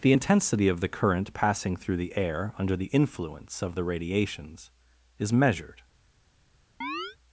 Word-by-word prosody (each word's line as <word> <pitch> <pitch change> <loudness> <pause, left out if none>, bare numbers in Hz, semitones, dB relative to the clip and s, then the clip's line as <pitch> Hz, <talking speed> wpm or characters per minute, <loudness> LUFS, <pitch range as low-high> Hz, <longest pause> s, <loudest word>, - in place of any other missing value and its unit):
The 135 -1 +7
intensity 135 - +5
of 85 -2 -1
the - - 0
current 100 0 0
passing 100 -3 0
through 90 +1 -3
the 90 0 -5
air 95 +3 -2
under 95 0 0
the 95 +1 -6
influence 105 - -1
of 90 -3 -4
the 90 - -2
radiations 85 -4 -3 0.5
is 105 +2 -2
measured. 120 - +2
95 Hz, 140 wpm, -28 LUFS, 90-110 Hz, 0.5 s, The